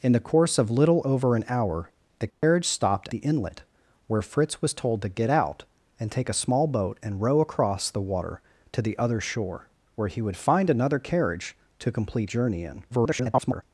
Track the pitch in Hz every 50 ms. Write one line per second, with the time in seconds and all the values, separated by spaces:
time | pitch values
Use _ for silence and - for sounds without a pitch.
0 | - 123 120 117 - - - 160 165 165 - - 120 104 117 123 151 160 170 175
1 | - 135 135 127 131 123 120 113 107 - 123 123 113 95 80 82 82 - _ _
2 | _ _ _ _ 113 107 _ _ - 156 170 180 170 - - - - 98 98 95
3 | - - - 110 - 143 160 143 98 85 - - - _ _ _ _ _ _ _
4 | _ - 113 107 104 - - 147 151 156 - - - 151 - - - 123 117 104
5 | 98 101 92 - 113 117 143 160 101 73 - - - _ _ _ _ _ _ _
6 | 117 107 - 127 123 - 113 - - - 127 135 156 156 127 113 95 92 - _
7 | - 107 101 95 107 120 143 156 156 - - - 127 101 98 90 - - - 104
8 | 98 95 95 90 85 82 82 - _ _ _ _ _ _ - - 110 110 101 -
9 | 117 120 120 107 - - - 123 104 92 85 78 - _ _ _ _ _ _ -
10 | 107 95 - 120 110 104 92 - - - 156 190 196 175 139 117 127 139 147 135
11 | - - 170 175 151 90 85 92 - - - _ _ _ _ _ - 123 - 117
12 | 107 - - 120 107 95 - 117 123 123 98 85 85 76 65 - - _ 120 139
13 | - - - - 127 117 - 123 - - - 85 - _